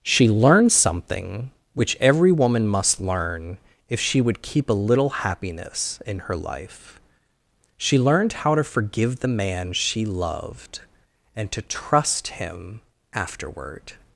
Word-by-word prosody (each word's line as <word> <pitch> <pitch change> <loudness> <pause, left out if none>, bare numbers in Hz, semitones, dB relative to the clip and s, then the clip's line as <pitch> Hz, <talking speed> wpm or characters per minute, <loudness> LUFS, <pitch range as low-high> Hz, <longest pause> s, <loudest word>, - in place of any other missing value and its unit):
She 125 -4 +5
learned 145 - +6
something 105 - +1 0.2
which - - -1
every 160 +8 +5
woman 120 -8 +2
must 100 -1 +2
learn 90 -2 -5 0.3
if - - -3
she 135 - +2
would 120 -2 -2
keep 145 -4 -3
a - - +3
little 120 +7 +2
happiness 90 -6 -6
in 100 -2 -8
her - - -7
life: - - -12 0.8
she 140 - +2
learned 165 - +2
how 150 0 0
to 155 - +2
forgive 120 -2 -3
the 125 - -3
man 95 -6 -4
she 110 +4 -1
loved, 90 -5 -8 0.5
and 105 -3 -8
to 115 - -6
trust 150 +7 0
him 90 +6 -12 0.3
afterward. - - -10
110 Hz, 135 wpm, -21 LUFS, 95-135 Hz, 0.8 s, learned